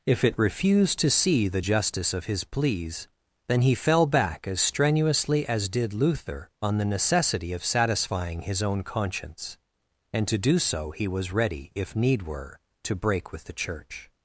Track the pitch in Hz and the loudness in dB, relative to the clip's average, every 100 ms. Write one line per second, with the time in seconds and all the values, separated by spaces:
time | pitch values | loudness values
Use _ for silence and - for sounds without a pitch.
0 | - 123 160 - 107 - 190 202 196 - | 2 2 2 4 0 2 2 4 4 2
1 | 151 - 190 147 98 95 90 107 - - | 2 2 2 2 2 0 0 0 0 -4
2 | 87 92 - 98 - 139 147 95 82 - | -4 -4 -4 -6 -4 -2 0 0 -4 -10
3 | - _ _ _ - 123 131 120 - 165 | -14 _ _ _ -2 4 4 4 4 4
4 | 160 143 95 - - 95 - - 147 156 | 4 2 0 -4 -6 0 0 2 2 4
5 | 156 147 - 147 143 117 98 120 117 104 | 2 0 0 0 0 -2 0 -2 -2 0
6 | 151 143 - 69 - _ 104 104 101 101 | 0 0 -4 -10 -12 _ 0 2 2 0
7 | - 175 - 95 85 87 - 120 117 104 | 2 2 2 -2 -4 -4 -2 2 2 0
8 | - 92 87 82 95 95 104 98 95 113 | -2 -4 -4 -6 -4 -2 0 -2 -2 -2
9 | 98 - 80 - - - _ _ _ _ | -2 -4 -10 -12 -14 -16 _ _ _ _
10 | _ 113 104 107 95 175 - 80 78 - | _ -4 0 0 2 2 2 -2 -6 -4
11 | 101 92 92 98 113 73 69 101 92 110 | -4 -2 -2 0 0 -2 -8 -8 -4 0
12 | 123 127 80 71 67 - _ _ - 95 | 2 2 -2 -8 -10 -16 _ _ -6 -2
13 | 107 95 - 85 - - - 80 - - | 0 0 -4 -12 -12 -8 -8 -8 -12 -18
14 | - _ | -18 _